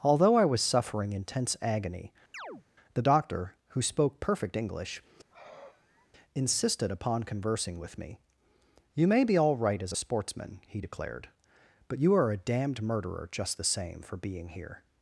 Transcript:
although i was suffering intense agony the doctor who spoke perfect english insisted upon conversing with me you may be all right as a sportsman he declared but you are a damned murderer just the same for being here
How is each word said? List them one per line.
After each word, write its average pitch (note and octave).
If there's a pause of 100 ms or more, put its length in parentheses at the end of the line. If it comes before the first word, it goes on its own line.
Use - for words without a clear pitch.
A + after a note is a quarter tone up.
although D#3
i A3
was C3
suffering G#2
intense G2+
agony G2+ (800)
the B2
doctor A#2 (140)
who C3
spoke C#3+
perfect -
english F#2+ (1300)
insisted C3
upon A2+
conversing G#2
with D#2+
me D#2+ (760)
you D#3
may A3+
be G#3+
all D3+
right G#2
as F2+
a E2+
sportsman G#2
he G#2
declared - (580)
but C3
you F#3
are B2+
a G#2
damned B2
murderer F#2
just -
the -
same F2
for -
being F2
here D#2+ (180)